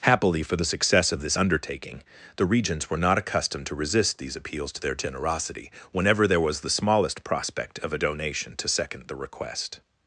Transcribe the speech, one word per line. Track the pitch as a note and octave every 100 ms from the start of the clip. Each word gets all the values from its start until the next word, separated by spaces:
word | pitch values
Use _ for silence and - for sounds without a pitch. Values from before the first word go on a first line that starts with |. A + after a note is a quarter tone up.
Happily | - B2+ G2+ E2
for | D2+
the | E2+
success | E2 - - F#2+ E2
of | D#2
this | D2 F2
undertaking, | F#2+ D#2+ - C#2+ - B1+ - - - -
the | F#2
regents | A#2+ G2+ D#2 -
were | D#2+
not | F2+ G2
accustomed | - - - D2 C#2+
to | D2
resist | D2+ A2 G2 -
these | C2 -
appeals | - D2+ C#2+
to | -
their | D2 C2
generosity, | - C2 D#2 D#2+ - - - - -
whenever | F#2 G2 G#2+ G#2
there | F2
was | D#2 D2
the | -
smallest | - G#2 G#2+ F2 -
prospect | - D2 - - - -
of | D#2+
a |
donation | D2+ D2+ D2+ D2+ D2 - D2+
to | -
second | - D2 C#2 C2
the |
request. | C2+ C2+ - A#1+ - - - _ _